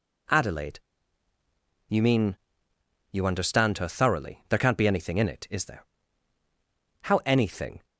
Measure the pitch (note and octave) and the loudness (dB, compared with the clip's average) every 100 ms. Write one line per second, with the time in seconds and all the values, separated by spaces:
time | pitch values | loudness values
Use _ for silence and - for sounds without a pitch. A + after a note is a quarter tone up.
0 | _ _ - D3+ A#2+ D2+ D2 - _ _ | _ _ 0 2 2 -4 -8 -12 _ _
1 | _ _ _ _ _ _ _ _ _ A2 | _ _ _ _ _ _ _ _ _ 2
2 | A#2 A#2 G#2+ F#2 _ _ _ _ _ _ | 4 4 2 -2 _ _ _ _ _ _
3 | _ G2 F#2+ F2+ F2+ A2+ A2 F#2+ F2 - | _ -2 -2 0 0 2 2 0 -6 0
4 | C3 E2 C2+ - _ A2 C3 G#2+ G#2 F#2+ | 0 0 -6 -18 _ 0 0 2 0 0
5 | - F2 G#2+ - - G2 - - _ _ | -2 -2 -2 -4 -10 -8 -8 -12 _ _
6 | _ _ _ _ _ _ _ _ _ _ | _ _ _ _ _ _ _ _ _ _
7 | - G3+ - C3+ G2+ - C#2 - _ | 0 0 2 2 2 -4 -10 -10 _